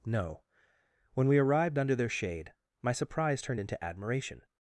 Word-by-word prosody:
No; 105 -9 -3 0.7
when 130 +1 +3
we 140 +1 +7
arrived 145 +3 +4
under 135 -1 +3
their 120 -2 0
shade 85 -6 -4 0.3
my 125 - +1
surprise 140 +2 -1
turned 125 -6 -3
into 100 -3 -6
admiration. 100 - -4
125 Hz, 155 wpm, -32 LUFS, 100-140 Hz, 0.7 s, we